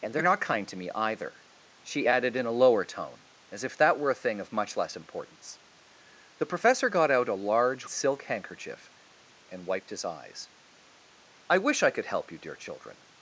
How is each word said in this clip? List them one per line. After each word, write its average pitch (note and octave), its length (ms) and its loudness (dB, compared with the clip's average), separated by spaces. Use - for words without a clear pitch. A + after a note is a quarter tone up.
And A2+ 120 -6
they're D3+ 80 0
not F3+ 200 4
kind G#2+ 260 -2
to - 80 -14
me F#2 200 -8
either," A2 500 -4
she A#2+ 280 0
added B2 280 2
in B2+ 100 -2
a A#2 60 -2
lower A#2 340 6
tone, C2+ 400 -10
as G#2 120 -10
if D3 120 -6
that D3+ 220 4
were C#3+ 120 0
a B2 60 2
thing G#2+ 240 -2
of F#2 120 -10
much G#2+ 240 -2
less F2 200 -2
importance. - 640 -14
The D3+ 80 -2
Professor A3+ 420 2
got E3 240 2
out B2 160 4
a G#2+ 60 -2
large A#2 540 0
silk C#3 340 -2
handkerchief, - 680 -10
and F#2 180 -12
wiped F#2+ 240 -4
his G2+ 140 -10
eyes. C#2 460 -12
"I F#3 100 4
wish A3+ 240 2
I C3+ 80 6
could - 160 -4
help F2 240 -4
you, D#2+ 80 -12
dear D2+ 180 -12
children!" - 480 -16